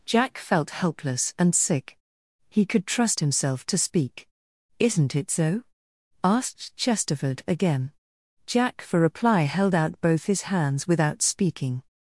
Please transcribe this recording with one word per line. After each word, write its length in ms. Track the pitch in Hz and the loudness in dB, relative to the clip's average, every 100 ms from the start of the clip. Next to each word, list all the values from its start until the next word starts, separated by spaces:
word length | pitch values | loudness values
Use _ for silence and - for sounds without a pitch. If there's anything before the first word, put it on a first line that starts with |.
Jack 320 | - 233 254 - | 2 0 0 -6
felt 340 | - 185 151 | 0 0 0
helpless 640 | - 180 - 139 127 - - | -2 -4 -2 -6 -4 -4 2
and 180 | 180 | 2
sick. 420 | - - 143 - _ _ _ _ _ _ | 2 0 -2 -4 _ _ _ _ _ _
He 160 | 214 | -2
could 200 | 196 226 | 2 0
trust 340 | - - 233 - | 0 -2 0 0
himself 460 | 147 135 143 131 - | 0 0 -2 -4 -4
to 100 | 180 | -2
speak. 500 | - 185 127 - - _ _ _ _ _ | 0 -2 -2 -8 -20 _ _ _ _ _
"Isn't 360 | 233 185 135 | 0 2 0
it 160 | 147 - | 0 -4
so?" 320 | - 160 208 - _ _ _ _ _ | -2 0 -2 -8 _ _ _ _ _
asked 520 | 185 233 - - - | 0 2 -2 -10 -16
Chesterford 680 | - - 220 - 147 139 131 - | -4 -2 -2 -2 -2 -2 -4 -4
again. 440 | 170 185 139 131 _ _ _ _ _ | 0 0 0 -4 _ _ _ _ _
Jack 360 | - 240 247 - | -4 0 0 -4
for 180 | - 175 | -2 2
reply 440 | 165 - 233 202 | 2 2 2 4
held 320 | 143 165 196 | 2 2 2
out 280 | 175 156 - | 2 0 0
both 240 | 170 160 - | 0 2 0
his 160 | 196 | -2
hands 440 | - 190 143 139 - | -2 -2 0 -2 0
without 340 | 170 151 - | 2 0 0
speaking. 640 | - - 180 - 131 127 _ _ | -4 0 -2 -2 -6 -6 _ _